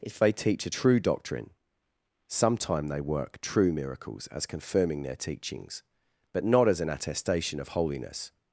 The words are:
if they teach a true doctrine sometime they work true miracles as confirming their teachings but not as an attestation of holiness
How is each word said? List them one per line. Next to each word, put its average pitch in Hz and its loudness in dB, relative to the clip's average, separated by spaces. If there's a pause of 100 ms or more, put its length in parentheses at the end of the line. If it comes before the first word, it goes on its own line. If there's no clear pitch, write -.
if - -12
they 107 6
teach - 0
a - -4
true 127 6
doctrine 67 -2 (760)
sometime 98 0
they 71 -4
work 71 -4
true 92 2
miracles 67 -8
as 73 -8
confirming 80 -2
their 67 -8
teachings - -10 (480)
but 85 -2
not 117 6
as 87 2
an 80 -2
attestation 78 -2
of 69 -8
holiness 71 -4 (220)